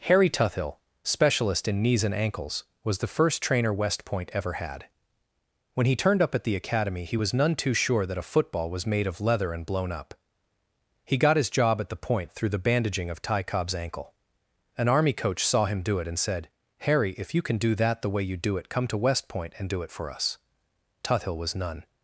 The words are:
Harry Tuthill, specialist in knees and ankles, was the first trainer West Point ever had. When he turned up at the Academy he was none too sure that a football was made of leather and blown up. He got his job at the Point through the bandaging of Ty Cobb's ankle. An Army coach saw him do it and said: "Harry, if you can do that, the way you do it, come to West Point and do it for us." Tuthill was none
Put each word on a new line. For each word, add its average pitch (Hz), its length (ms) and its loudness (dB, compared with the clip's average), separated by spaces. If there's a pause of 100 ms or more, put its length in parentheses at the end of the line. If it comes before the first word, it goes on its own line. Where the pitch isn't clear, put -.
Harry 185 260 6
Tuthill, 87 480 -2 (240)
specialist 120 640 2
in 101 160 0
knees 117 200 4
and 104 100 0
ankles, 101 500 -4 (220)
was 107 140 0
the 107 100 -2
first - 340 2
trainer 117 300 0
West 101 320 -2
Point 90 280 -6
ever 92 200 -2
had. 73 320 -8 (920)
When 127 120 2
he 131 100 2
turned 190 260 2
up 156 140 2
at 120 100 -2
the 104 100 0
Academy 92 520 -2
he 120 100 -2
was 107 180 0
none 147 220 2
too - 180 -2
sure 110 320 2
that 90 120 -4
a - 160 -8
football 85 360 0
was 87 160 -4
made 104 220 2
of 90 140 -6
leather 101 320 0
and 82 120 -6
blown 95 280 -2
up. 76 200 -10 (920)
He 135 120 0
got 151 200 4
his 139 120 2
job 113 300 2
at 101 120 -6
the 92 60 -6
Point 98 360 -2
through 107 180 -2
the 98 80 0
bandaging 104 500 0
of 82 140 -8
Ty 101 200 0
Cobb's 90 320 -2
ankle. 85 360 -8 (680)
An 120 120 2
Army 143 240 4
coach - 320 -2
saw 110 200 4
him 101 160 0
do 95 180 0
it 82 100 -4
and 85 100 -4
said: 90 300 -4 (300)
"Harry, 127 340 2
if - 200 -8
you 170 80 2
can 113 160 -2
do 113 200 2
that, 113 240 2
the 104 80 -2
way 98 140 0
you 95 120 -2
do 98 220 -2
it, - 120 -6
come 127 200 -2
to 110 80 -2
West 127 320 0
Point 85 300 -6
and 98 100 -4
do 90 120 -2
it 82 120 -8
for 76 180 -8
us." - 280 -6 (640)
Tuthill 98 340 -2
was 82 180 -6
none 87 300 -6 (180)